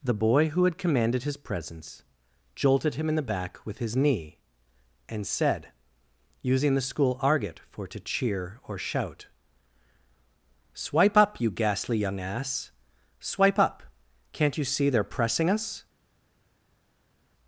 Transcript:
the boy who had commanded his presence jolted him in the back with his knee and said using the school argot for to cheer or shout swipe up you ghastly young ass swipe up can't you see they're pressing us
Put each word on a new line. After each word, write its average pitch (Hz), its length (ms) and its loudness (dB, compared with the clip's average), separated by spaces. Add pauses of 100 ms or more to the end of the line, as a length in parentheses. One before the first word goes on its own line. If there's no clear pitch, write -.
the 123 120 0
boy 117 340 4
who 165 140 2
had 180 160 0
commanded 123 440 2
his 139 140 -6
presence - 640 -8 (540)
jolted 135 400 2
him 156 120 -4
in 156 60 0
the 156 80 0
back 95 440 -6
with 104 120 -8
his 113 180 -4
knee 120 440 0 (680)
and 107 200 -6
said 117 400 -2 (760)
using 131 320 2
the 135 80 2
school 127 400 0
argot 135 480 0
for 101 160 -8
to - 140 -10
cheer 98 640 -4
or 101 160 -8
shout 95 480 -6 (1500)
swipe 180 420 2
up 208 240 6
you 113 120 2
ghastly 107 460 0
young 98 240 -2
ass 98 500 -6 (480)
swipe 196 400 2
up - 240 2 (480)
can't 147 260 0
you 151 60 -2
see 143 260 0
they're 120 140 4
pressing 139 480 0
us - 320 -4 (1600)